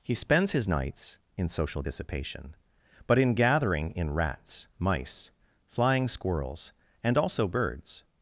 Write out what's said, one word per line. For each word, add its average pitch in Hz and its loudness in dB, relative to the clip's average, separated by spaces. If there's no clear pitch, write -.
He 123 -2
spends 175 2
his 120 0
nights, 71 -2
in 87 -2
social 76 -2
dissipation, 69 -8
but 120 6
in 127 4
gathering 113 2
in 82 -2
rats, - -2
mice, 87 -2
flying 131 2
squirrels, 78 -2
and 120 2
also 151 2
birds. 80 -4